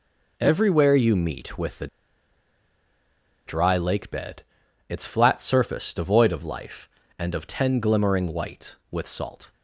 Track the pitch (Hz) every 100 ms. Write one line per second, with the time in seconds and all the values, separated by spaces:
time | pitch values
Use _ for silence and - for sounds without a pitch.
0 | _ _ _ _ 127 160 214 156 143 139
1 | 113 98 85 65 - - 80 - 73 _
2 | _ _ _ _ _ _ _ _ _ _
3 | _ _ _ _ - 80 90 92 87 101
4 | - 73 - - _ _ _ _ _ -
5 | - 113 120 - - 131 120 - - -
6 | 82 110 113 85 82 62 55 - - _
7 | _ - 87 82 - - 131 131 107 107
8 | 101 95 87 82 78 - - - _ 85
9 | - - - - - _